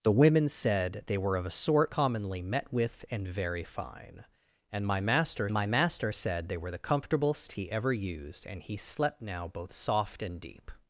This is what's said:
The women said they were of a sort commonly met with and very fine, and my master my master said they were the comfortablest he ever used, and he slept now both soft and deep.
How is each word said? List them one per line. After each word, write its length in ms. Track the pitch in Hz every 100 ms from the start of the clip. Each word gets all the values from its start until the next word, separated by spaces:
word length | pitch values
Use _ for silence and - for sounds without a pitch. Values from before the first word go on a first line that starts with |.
The 80 | 110
women 380 | 107 156 156 147
said 540 | - 120 101 92 90
they 120 | - 101
were 180 | 95
of 100 | 92
a 60 | 90
sort 420 | - - 151 156
commonly 520 | - 135 117 98 92
met 300 | 90 123 -
with 340 | 120 117 - -
and 180 | 110 92
very 360 | 92 87 87
fine, 640 | 82 - - - 117 - - _ _ _ _
and 120 | 104 101
my 140 | 98
master 480 | 101 131 160 - 104
my 140 | 107
master 460 | 104 120 165 - 107
said 380 | - 104 85 85
they 80 | 90
were 140 | 87
the 80 | 87
comfortablest 760 | - 143 - 151 147 147 -
he 180 | - 190
ever 220 | 110 123
used, 540 | 120 98 80 73 - -
and 160 | 92
he 140 | - 104
slept 440 | - - 147 -
now 280 | 110 87 87
both 240 | 90 87
soft 500 | - - 107 101 -
and 160 | 101 87
deep. 320 | 71 - - -